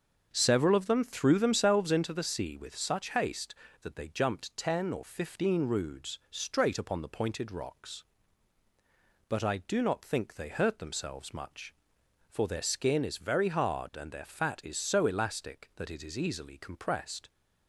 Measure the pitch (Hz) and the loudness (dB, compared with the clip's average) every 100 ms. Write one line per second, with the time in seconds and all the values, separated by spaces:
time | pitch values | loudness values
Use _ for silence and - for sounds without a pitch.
0 | _ _ _ - - 123 160 196 190 240 | _ _ _ 2 6 6 6 4 4 2
1 | 247 - 135 185 233 226 202 208 175 160 | 2 2 6 6 6 4 6 6 4 2
2 | 165 165 165 - 85 71 69 - - 180 | 2 -2 -4 -2 -4 -4 -12 -8 -2 -2
3 | - 247 143 - - - - - - - | 0 0 0 -2 -10 -14 -20 -14 -12 -8
4 | 76 - 131 95 - - - 170 185 98 | -10 0 0 0 -8 -4 -2 0 -2 -4
5 | - - 175 - 180 180 131 113 80 69 | -6 -6 -6 0 2 2 4 2 0 -8
6 | - - _ - - - 196 - - 90 | -12 -12 _ -10 -4 2 2 0 -4 -4
7 | 73 - 113 - 117 90 65 _ - - | -6 -2 -2 -2 -6 -6 -8 _ -16 -16
8 | _ _ _ _ _ _ _ _ _ _ | _ _ _ _ _ _ _ _ _ _
9 | _ _ _ 107 104 101 - 226 233 139 | _ _ _ 0 2 0 0 0 2 0
10 | - 139 101 - 76 - 214 - 76 - | 0 -2 -2 -8 -8 2 2 0 -8 -6
11 | 73 69 - 76 69 - - _ _ _ | -6 -10 -10 -10 -10 -12 -16 _ _ _
12 | _ _ _ - 104 85 - - 127 151 | _ _ _ -2 0 0 -2 0 2 2
13 | 107 - - 143 196 160 117 69 64 73 | 0 -4 -2 0 2 2 0 0 -6 -10
14 | 78 73 - - 160 - 76 - - 202 | -10 -10 -14 -4 -4 -4 -8 -6 2 4
15 | 135 92 110 - - 67 - - 82 78 | 4 2 -2 -4 -10 -14 -20 -10 -8 -8
16 | 78 95 170 87 69 69 - 87 - 113 | -8 -4 -4 -4 -10 -14 -14 -6 -4 -4
17 | - - - _ _ _ | -4 -12 -14 _ _ _